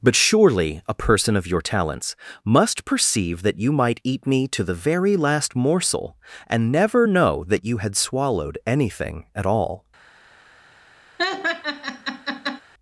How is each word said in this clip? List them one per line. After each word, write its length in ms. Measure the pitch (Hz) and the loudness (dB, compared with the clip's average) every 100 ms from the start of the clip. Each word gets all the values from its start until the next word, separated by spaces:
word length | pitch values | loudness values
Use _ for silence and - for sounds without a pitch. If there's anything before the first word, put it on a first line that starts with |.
'But 120 | 123 | 4
surely 640 | - - 214 202 98 80 76 - | 2 2 6 6 6 0 -4 -8
a 60 | |
person 420 | 107 - 104 - | -4 2 2 2
of 120 | 104 85 | 0 0
your 140 | 87 | -4
talents 560 | - 104 82 67 - - - - | -2 -2 -2 -4 -10 -12 -20 -8
must 400 | 107 127 226 - | 2 4 4 -2
perceive 580 | - 269 - 113 85 85 | -4 -2 0 0 -2 -2
that 160 | 101 87 | -2 0
you 120 | 117 | 0
might 280 | 147 120 120 | 2 0 0
eat 220 | 127 135 | -4 -4
me 220 | 135 131 131 | 0 0 0
to 140 | - | -2
the 100 | 90 | -4
very 440 | 85 113 170 196 196 | -2 -2 0 0 2
last 380 | 147 151 - | 2 0 -2
morsel 600 | 127 131 180 - - - _ - - - | 0 0 2 0 -4 -8 _ -20 -20 -4
and 240 | 117 113 | 0 2
never 340 | 147 214 247 | 2 2 4
know 400 | 233 185 127 73 85 | 4 4 4 2 0
that 200 | 101 104 | 0 0
you 120 | 117 | -4
had 200 | 104 101 | -2 -2
swallowed 640 | - 127 139 98 71 71 - | -4 -2 -2 -2 -4 -6 -2
anything 600 | 135 117 - 76 78 - | 0 0 -2 -8 -8 -10
at 120 | - 95 | -4 0
all! 400 | 110 90 90 _ _ - _ _ - - - _ _ _ - _ - 359 - 330 330 302 285 269 254 - 254 285 262 262 254 _ _ | 0 -2 -6 _ _ -20 _ _ -20 -20 -20 _ _ _ -20 _ -6 -4 -2 -4 -4 -8 -8 -12 -10 -12 -10 -10 -8 -10 -10 _ _